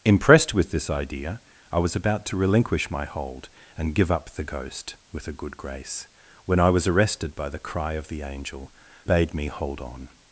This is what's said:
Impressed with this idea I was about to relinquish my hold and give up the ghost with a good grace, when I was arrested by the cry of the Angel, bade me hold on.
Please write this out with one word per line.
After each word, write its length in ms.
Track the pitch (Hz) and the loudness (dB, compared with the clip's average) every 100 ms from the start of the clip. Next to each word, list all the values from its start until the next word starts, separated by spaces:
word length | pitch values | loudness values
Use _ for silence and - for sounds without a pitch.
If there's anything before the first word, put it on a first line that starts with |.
Impressed 520 | 110 101 - 156 - | 6 6 10 8 8
with 160 | 101 - | 0 0
this 180 | 80 - | -2 -2
idea 520 | 73 69 69 73 110 _ - _ | -4 -4 -6 -8 -10 _ -20 _
I 60 | 85 | 0
was 180 | 85 | 0
about 300 | 101 107 104 | 0 -2 -2
to 100 | - | -4
relinquish 540 | 95 95 107 117 82 - | 0 4 4 2 -2 -2
my 160 | 73 | -6
hold 440 | 71 80 67 65 - - - - | -6 -8 -8 -10 -16 -20 -18 -6
and 160 | 80 | -2
give 160 | 78 87 | 2 2
up 220 | 82 - | 2 -2
the 120 | - | -10
ghost 520 | 78 71 65 - - - _ | -8 -8 -10 -12 -14 -16 _
with 160 | 76 78 | -12 -10
a 40 | |
good 260 | 71 73 - | -10 -12 -10
grace, 500 | 69 67 - - - _ - - | -12 -12 -10 -12 -12 _ -20 -14
when 140 | - 90 | 0 4
I 120 | 87 | 6
was 160 | 90 92 | 4 4
arrested 480 | 87 104 - 76 | 4 2 0 -8
by 140 | 76 73 | -6 -8
the 100 | 82 | -8
cry 340 | - 87 78 | -8 -6 -4
of 140 | 78 76 | -6 -8
the 160 | 78 | -10
Angel, 500 | 71 69 69 69 67 _ - - | -8 -10 -10 -12 -16 _ -20 -14
bade 320 | - 87 82 | 0 2 2
me 120 | 76 73 | -2 -6
hold 340 | - 71 69 | -6 -8 -8
on. 280 | 64 64 65 _ _ | -12 -14 -16 _ _